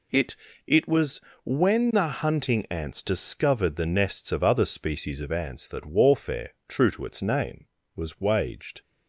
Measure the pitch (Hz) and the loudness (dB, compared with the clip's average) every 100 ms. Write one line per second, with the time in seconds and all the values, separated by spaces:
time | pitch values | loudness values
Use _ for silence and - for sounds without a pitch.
0 | _ 131 139 - - - - 156 - 160 | _ 0 0 -8 -20 -20 0 2 4 0
1 | 147 - - - - 135 185 226 240 220 | 0 -4 -12 -14 -4 2 2 4 2 2
2 | 160 123 156 156 135 113 - 85 73 - | 0 -2 0 0 0 -2 -2 -6 -4 -6
3 | - 92 - - 147 123 90 76 82 92 | -2 0 0 2 2 2 0 0 0 2
4 | 98 - - 78 90 120 98 - 80 76 | 0 -2 -4 2 2 4 0 -2 -4 -4
5 | - 71 71 85 76 64 - 67 73 85 | -6 -6 -4 -4 -4 -8 -8 -8 -2 4
6 | 131 139 - 62 58 _ - - 117 - | 4 4 -2 -6 -8 _ -10 2 2 2
7 | 62 - 98 135 82 - - _ _ - | -8 -4 -2 -2 -4 -8 -20 _ _ -8
8 | 80 - 98 110 67 52 - - _ _ | -8 -2 0 2 0 -6 -14 -18 _ _